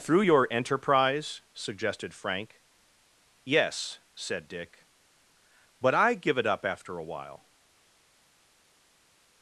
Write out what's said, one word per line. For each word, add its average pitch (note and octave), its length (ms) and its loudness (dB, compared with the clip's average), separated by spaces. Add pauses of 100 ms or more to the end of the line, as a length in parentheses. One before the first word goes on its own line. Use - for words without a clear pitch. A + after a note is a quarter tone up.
"Through E3 200 4
your D#3 300 6
enterprise?" C3 920 0 (120)
suggested G2+ 600 -6
Frank. G2+ 480 -8 (800)
"Yes," B2+ 560 0 (160)
said E2+ 320 -8
Dick; E2+ 380 -14 (960)
"but C3 120 4
I G3+ 200 4
give E3+ 240 0
it A2+ 100 0
up G2 160 0
after F#2 340 -6
a E2 60 -8
while." C#2+ 440 -12 (1900)